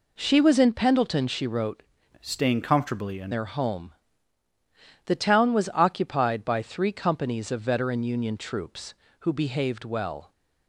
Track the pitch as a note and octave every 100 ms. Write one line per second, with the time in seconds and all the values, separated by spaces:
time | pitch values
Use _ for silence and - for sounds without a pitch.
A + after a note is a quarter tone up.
0 | _ - - C#4+ D4+ B3+ B3 A3 B3 C4
1 | A#3 D3+ B2+ - C3 A#2 A2 - _ _
2 | _ _ - - C3+ A#2 - D3 C3+ G#2
3 | G2+ F#2+ F#2 A2+ A2 D3 B2 F#2 F2 _
4 | _ _ _ _ _ _ _ _ - _
5 | - F3 - G#3 A#3+ A3+ F3 - F3 -
6 | F3 C#3+ A#2+ A#2 G#2+ A2+ - - G3 G3
7 | F#3 D#3 C3 A2+ G#2+ A#2+ A2+ A#2+ B2+ A#2+
8 | A#2+ A#2+ A#2 G#2+ - A2+ E2 - - -
9 | _ _ E3+ D#3 D3 C#3 C3 A2+ A#2 A2
10 | F#2+ D2 - _ _ _